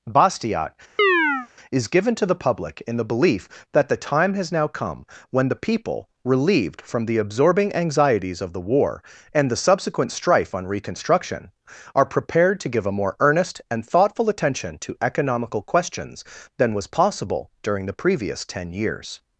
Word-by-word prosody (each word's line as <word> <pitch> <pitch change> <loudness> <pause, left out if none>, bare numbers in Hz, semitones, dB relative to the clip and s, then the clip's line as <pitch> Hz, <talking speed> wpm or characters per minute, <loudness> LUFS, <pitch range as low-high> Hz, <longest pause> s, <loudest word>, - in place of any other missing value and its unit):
Bastiat, - - +2 1.0
is 130 -4 0
given 200 - +3
to 220 - 0
the 180 -3 +2
public 180 - -3
in 115 0 -4
the 115 - -1
belief 115 +1 +2 0.3
that - - +4
the - - +1
time 165 +7 +1
has 195 -4 -4
now 155 -3 +1
come - - -7 0.2
when 130 +1 +1
the - - -4
people, 225 0 -3 0.2
relieved 130 +10 +2
from 120 -2 -4
the 115 0 0
absorbing 160 - +3
anxieties 140 - +2
of 95 -3 -7
the 95 - -7
war, 125 +11 0 0.3
and 145 -4 +3
the 115 - -1
subsequent - - +2
strife - - +2
on 90 -1 -6
reconstruction, 100 +1 -2 0.4
are 135 - +5
prepared 175 +7 +2
to - - -4
give 115 -5 -1
a 100 0 -2
more 100 -1 -2
earnest 170 +5 +3
and 115 -1 -4
thoughtful 205 - +3
attention 135 - -2
to - - -9
economical 120 -7 -1
questions 175 - -2 0.3
than 115 - +2
was 100 -3 -4
possible - - -1
during 100 -2 -2
the 100 - -8
previous 180 +1 -1
ten 90 -3 -9
years. 105 +4 -5
130 Hz, 165 wpm, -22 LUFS, 105-175 Hz, 1.0 s, are